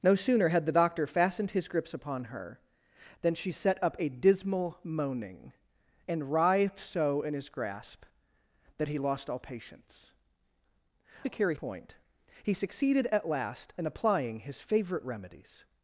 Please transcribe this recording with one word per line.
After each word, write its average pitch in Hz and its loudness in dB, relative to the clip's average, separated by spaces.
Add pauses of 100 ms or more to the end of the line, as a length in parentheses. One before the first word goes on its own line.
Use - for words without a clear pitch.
No 190 8
sooner 202 4
had 165 2
the 151 2
doctor 170 4
fastened 185 0
his 180 -2
grips - -2
upon 131 -6
her 107 -10 (640)
than 170 2
she 185 -4
set - 0
up 175 0
a 165 0
dismal 185 2
moaning, 127 -4 (540)
and 156 -2
writhed 185 4
so 147 0
in 151 -2
his 139 -6
grasp - -8 (720)
that 151 0
he 147 -4
lost 139 -2
all 131 -2
patience, - -14 (1120)
to - -4
carry 185 0
point, 110 -8 (480)
he 208 0
succeeded 269 0
at 208 0
last 127 -4
in 170 -4
applying 143 0
his 131 -12
favorite 185 0
remedies. 92 -12 (180)